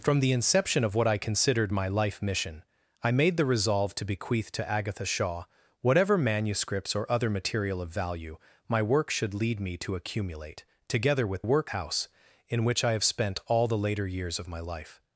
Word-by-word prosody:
"From 145 -1 +3
the 130 -1 +4
inception 130 +5 +4
of 110 -1 0
what 115 0 +3
I 110 -2 +3
considered 110 +1 +2
my 95 -2 -1
life 105 +1 -1
mission, 90 -4 -3 0.4
I 120 - +2
made 155 +8 +4
the 160 - +4
resolve 105 -6 +2
to - - -4
bequeath 110 +3 -3
to - - -4
Agatha 105 -2 -3
Shaw 90 -3 -1 0.4
whatever 185 +11 +5
manuscripts 105 - 0
or 105 +2 -3
other 120 -1 +1
material 100 -2 -2
of 85 - -9
value 85 -3 -6 0.3
my 115 -1 +2
work 140 +8 +2
should 110 -3 -1
lead 115 +1 -1
me 90 -3 -5
to 95 +2 -5
accumulate, 85 -5 -7 0.2
together 130 0 +2
with 95 0 -6
work 140 +8 +1
house, 95 -7 -2 0.4
in 120 -1 -1
which 120 +2 +2
I 120 - +3
have 110 -2 -1
spent 100 -6 +1
all 115 0 +3
the 115 -1 0
later 105 -1 -1
years 90 -2 -4
of - - -10
my 85 -2 -9
life. 85 -2 -11
105 Hz, 195 wpm, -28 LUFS, 95-120 Hz, 0.4 s, whatever